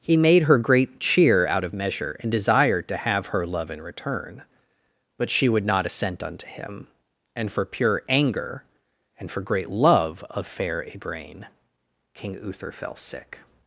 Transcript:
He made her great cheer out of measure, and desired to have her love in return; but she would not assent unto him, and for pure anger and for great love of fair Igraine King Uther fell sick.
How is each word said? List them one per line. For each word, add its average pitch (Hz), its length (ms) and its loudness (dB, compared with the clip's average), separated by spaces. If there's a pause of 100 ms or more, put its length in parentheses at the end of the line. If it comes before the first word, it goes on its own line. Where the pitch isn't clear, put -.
He 165 160 4
made 160 260 6
her 147 140 8
great 127 420 2
cheer 110 460 4
out 87 180 0
of 90 120 -6
measure, 95 460 -4
and 113 120 -2
desired 110 560 2
to 98 80 -4
have 101 320 -2
her 90 180 -2
love 85 240 -4
in 78 120 -10
return; 117 640 -10 (760)
but 120 120 -2
she - 180 2
would 110 180 2
not 95 200 2
assent - 380 -4
unto 82 240 -10
him, - 400 -14 (480)
and 113 160 -4
for 101 140 -2
pure 110 440 0
anger 135 560 0 (540)
and 98 120 -10
for - 100 -6
great 98 280 -2
love 95 640 2
of 98 160 -6
fair 85 360 -6
Igraine 82 640 -12 (680)
King 98 200 -8
Uther 92 380 -12
fell - 240 -10
sick. - 440 -10 (260)